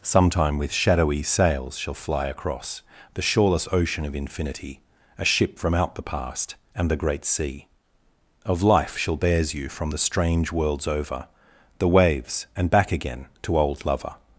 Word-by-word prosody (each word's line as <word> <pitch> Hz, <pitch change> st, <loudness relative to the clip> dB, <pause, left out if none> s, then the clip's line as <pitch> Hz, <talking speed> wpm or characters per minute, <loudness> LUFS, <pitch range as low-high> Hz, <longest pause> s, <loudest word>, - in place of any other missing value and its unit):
Sometime 90 Hz, -6 st, +4 dB
with 75 Hz, -1 st, -4 dB
shadowy 80 Hz, -5 st, +3 dB
sails 75 Hz, -4 st, +1 dB
shall -, -, -5 dB
fly 75 Hz, -3 st, -3 dB
across 70 Hz, -, -6 dB, 0.3 s
The -, -, -6 dB
shoreless 100 Hz, -6 st, +3 dB
ocean 85 Hz, -3 st, 0 dB
of 75 Hz, -1 st, -6 dB
infinity 70 Hz, -1 st, -8 dB, 0.4 s
A -, -, -4 dB
ship -, -, +3 dB
from 85 Hz, 0 st, 0 dB
out 90 Hz, -1 st, 0 dB
the -, -, -9 dB
past, 65 Hz, -1 st, -6 dB, 0.2 s
and 85 Hz, -2 st, -1 dB
the 80 Hz, -, +2 dB
great 70 Hz, -, -3 dB
sea 70 Hz, -2 st, -2 dB, 0.8 s
Of 90 Hz, 0 st, -1 dB
life 105 Hz, +1 st, +4 dB
shall -, -, 0 dB
bears 80 Hz, -3 st, +1 dB
you 70 Hz, -2 st, -6 dB
from 80 Hz, -3 st, -5 dB
the 75 Hz, -, -5 dB
strange 85 Hz, -2 st, +1 dB
worlds 75 Hz, -3 st, -2 dB
over 75 Hz, -1 st, -4 dB, 0.5 s
The 90 Hz, -, +2 dB
waves, 85 Hz, -9 st, +4 dB
and 90 Hz, -1 st, 0 dB
back -, -, +5 dB
again 65 Hz, +2 st, -5 dB, 0.2 s
to 85 Hz, -, -1 dB
old 75 Hz, -2 st, +1 dB
lover. -, -, -3 dB
80 Hz, 165 wpm, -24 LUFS, 70-85 Hz, 0.8 s, back